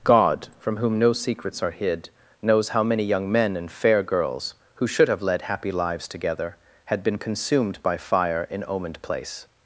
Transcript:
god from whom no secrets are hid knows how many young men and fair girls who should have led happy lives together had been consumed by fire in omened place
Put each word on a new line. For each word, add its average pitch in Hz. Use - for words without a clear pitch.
god 92
from 107
whom 110
no 117
secrets -
are 90
hid 85
knows 110
how 113
many 110
young 98
men 107
and 85
fair 110
girls 85
who 127
should -
have 98
led 92
happy 101
lives 85
together 85
had 98
been 104
consumed 110
by 87
fire 85
in 98
omened 90
place -